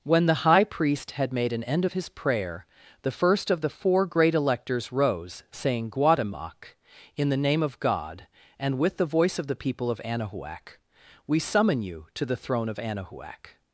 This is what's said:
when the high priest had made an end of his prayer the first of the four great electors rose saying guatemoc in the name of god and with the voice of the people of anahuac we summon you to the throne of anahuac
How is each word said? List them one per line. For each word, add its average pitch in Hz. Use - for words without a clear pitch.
when 165
the 165
high 170
priest 147
had 135
made 120
an 117
end 160
of 180
his 185
prayer 92
the 131
first 185
of 175
the 151
four 190
great 165
electors 131
rose 104
saying 117
guatemoc 110
in 143
the 139
name 143
of 147
god 85
and 139
with 170
the 185
voice 165
of 151
the 135
people 123
of 117
anahuac 101
we 151
summon 180
you 82
to -
the 123
throne 117
of 104
anahuac 95